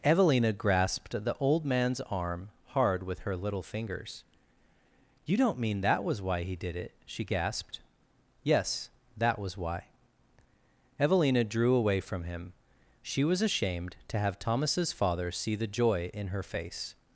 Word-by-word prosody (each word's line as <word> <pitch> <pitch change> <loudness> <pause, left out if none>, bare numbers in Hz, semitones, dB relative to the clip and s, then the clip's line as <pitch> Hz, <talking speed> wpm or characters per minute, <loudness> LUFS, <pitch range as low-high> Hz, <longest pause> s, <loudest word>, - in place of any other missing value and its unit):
Evelina 145 -8 +6
grasped 95 -2 +1
the - - -1
old 150 +3 +3
man's 125 -2 +1
arm 90 0 -4 0.2
hard 95 -1 +2
with 95 0 -5
her 100 - -3
little 100 +1 -3
fingers. 105 +2 -7 1.0
"You 190 +7 +2
don't 245 - +3
mean 105 -4 -1
that 100 - +3
was 100 - -1
why 90 -2 -1
he 95 +1 -5
did 90 0 -6
it!" 90 - -7
she - - -5
gasped. - - -3 0.6
"Yes, - - +2 0.3
that 115 +1 +2
was 100 -2 -6
why." 85 -1 -5 1.1
Evelina 145 -5 +5
drew 115 +3 +3
away 105 -6 +3
from 95 -1 -6
him. 85 +1 -9 0.5
She 135 - 0
was 180 +6 +3
ashamed 90 - 0
to 110 - -2
have 100 -1 -1
Thomas's 145 - +1
father 90 -2 0
see 90 +5 -2
the 115 +2 -2
joy 105 -5 +1
in 105 -1 -6
her 95 +1 -4
face. - - -6
105 Hz, 155 wpm, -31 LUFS, 90-125 Hz, 1.1 s, Evelina